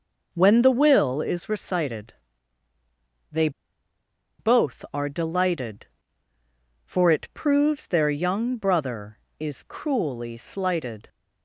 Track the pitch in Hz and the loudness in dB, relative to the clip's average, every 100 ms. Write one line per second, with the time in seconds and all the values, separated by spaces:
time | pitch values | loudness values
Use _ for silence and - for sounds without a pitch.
0 | _ _ _ 170 190 226 254 247 302 254 | _ _ _ 2 6 6 6 6 4 4
1 | 135 135 135 175 - 208 - 180 147 110 | 4 -2 -2 -4 -4 -6 -4 -2 -2 -4
2 | 107 _ _ _ _ _ _ _ _ _ | -10 _ _ _ _ _ _ _ _ _
3 | _ _ _ 151 156 - _ _ _ _ | _ _ _ 0 0 -2 _ _ _ _
4 | _ _ _ _ - 240 151 - - 147 | _ _ _ _ 2 2 2 -4 -8 -4
5 | 143 143 165 175 185 170 120 107 - _ | -4 -4 -2 0 0 -2 -6 -10 -20 _
6 | _ _ _ _ _ _ _ _ _ 185 | _ _ _ _ _ _ _ _ _ 2
7 | 175 156 - - 294 285 294 294 - 170 | 4 2 -2 -6 0 2 2 -2 -2 0
8 | 151 147 180 202 240 247 196 175 135 113 | 0 0 -2 -2 -4 -2 0 0 -2 -8
9 | 104 - _ _ 156 139 - - 302 262 | -10 -18 _ _ -8 -8 -14 -8 -4 -2
10 | 160 120 120 113 - - 185 175 127 107 | -2 -4 -8 -10 -10 -4 -2 -2 -4 -10
11 | - _ _ _ | -14 _ _ _